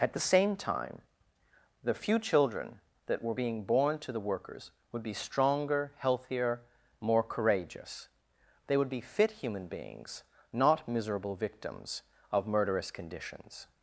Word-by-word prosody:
At - - +3
the - - -3
same 195 +2 +6
time, 195 - -4 0.8
the - - +2
few 220 +1 +2
children 150 - +2 0.3
that - - -2
were 115 -1 -1
being 115 -4 -2
born 145 +8 +4
to 130 -4 -7
the 115 - -2
workers 100 -1 -5 0.2
would 120 -1 -5
be 110 -2 -5
stronger, 145 +4 +1
healthier, 125 -2 0 0.4
more 115 +1 +5
courageous. 110 -6 -1 0.6
They 140 - +4
would 140 -1 +2
be 130 -2 -4
fit 215 - +3
human 105 - -6
beings - - -10 0.3
not 140 +6 +5
miserable 105 -4 -2
victims - - -6 0.3
of 100 0 +2
murderous 105 -2 +1
conditions. 80 - -11
120 Hz, 140 wpm, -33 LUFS, 105-145 Hz, 0.8 s, same